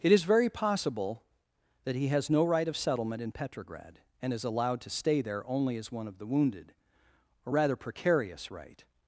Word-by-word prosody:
It 170 - +5
is 205 -3 +9
very 225 +6 +5
possible, 145 - -2 0.6
that 130 -1 -3
he 140 +2 0
has 145 +1 +1
no 155 +1 +6
right 165 -1 +2
of 160 - -2
settlement 115 -4 -1
in 115 -1 -5
Petrograd - - -11 0.2
and 130 0 -2
is 115 - -5
allowed 120 +1 -1
to - - -13
stay 150 -2 +1
there 105 -3 -6
only 130 -2 0
as 110 -1 -9
one 115 -2 -7
of 100 -3 -13
the 105 - -12
wounded; 120 - 0 0.7
a 125 - -7
rather 145 -1 +3
precarious 140 - -1
right! - - -16
130 Hz, 190 wpm, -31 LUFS, 115-155 Hz, 0.7 s, is